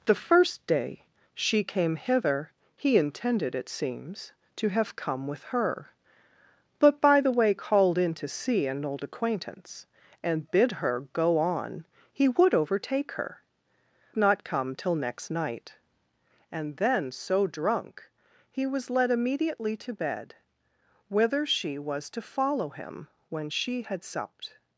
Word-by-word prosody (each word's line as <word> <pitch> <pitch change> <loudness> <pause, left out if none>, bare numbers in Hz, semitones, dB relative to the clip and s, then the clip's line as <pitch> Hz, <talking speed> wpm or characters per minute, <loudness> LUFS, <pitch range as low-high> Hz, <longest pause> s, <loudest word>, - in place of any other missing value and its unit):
The 215 - +6
first 350 - +4
day - - -1 0.3
she 215 -2 +2
came 175 -4 0
hither 160 - 0 0.2
he 275 -5 +4
intended, 175 - 0
it 130 - -5
seems, 150 - -7 0.2
to 215 - 0
have 220 +2 -1
come 135 +1 -5
with 145 +1 -7
her, 245 -2 -2 0.9
but 290 -1 +7
by 285 -1 +8
the 270 -1 +3
way 230 -4 +4
called 190 -3 +3
in 175 -2 +1
to 145 - -7
see 220 - -1
an 135 +2 -4
old 140 -1 -5
acquaintance, 220 +6 -5 0.4
and 160 -2 -2
bid 240 +9 +5
her 120 0 -2
go 165 0 +3
on, 165 +1 -2 0.3
he 275 - +3
would 355 +9 +5
overtake 205 - 0
her, - - -7 0.7
not 205 -1 +4
come 130 0 -3
till 180 -2 -1
next 125 -6 -5
night, 160 -8 -5 0.8
and 150 -3 -6
then 215 - +1
so 190 +9 0
drunk 165 +9 -3 0.4
he 265 0 -3
was 270 -2 -3
led 255 0 +3
immediately 245 -2 -1
to 245 - -8
bed, 210 - -6 0.7
whither 230 +8 +2
she 145 - 0
was 145 0 -5
to 230 - -8
follow 270 - -1
him 150 +2 -13 0.2
when 155 -2 -6
she 245 +8 -2
had 195 -5 -7
supped. - - -8
200 Hz, 145 wpm, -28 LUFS, 150-250 Hz, 0.9 s, by